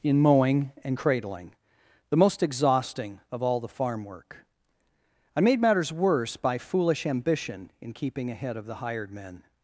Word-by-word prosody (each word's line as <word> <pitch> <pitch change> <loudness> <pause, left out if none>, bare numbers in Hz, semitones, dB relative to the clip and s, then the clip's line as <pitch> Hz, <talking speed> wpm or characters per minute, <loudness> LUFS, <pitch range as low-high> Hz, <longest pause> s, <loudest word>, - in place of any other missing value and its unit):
In 145 -1 +4
mowing 140 -1 +5
and 130 -1 -3
cradling, 105 - -2 0.6
the 150 - 0
most 195 +2 +5
exhausting 130 - 0
of 125 0 -8
all 125 -1 +1
the 115 - -9
farm 120 -5 -5
work, 95 -4 -18 0.9
I - - +2
made 245 +4 +5
matters 210 -9 +3
worse 160 - +1
by 125 -2 -1
foolish 170 +1 0
ambition 125 - -3
in 115 0 -12
keeping 130 0 -6
ahead 120 0 -7
of 110 -1 -10
the 115 -1 -10
hired 115 -5 -7
men. 95 -3 -15
130 Hz, 160 wpm, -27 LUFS, 115-150 Hz, 0.9 s, mowing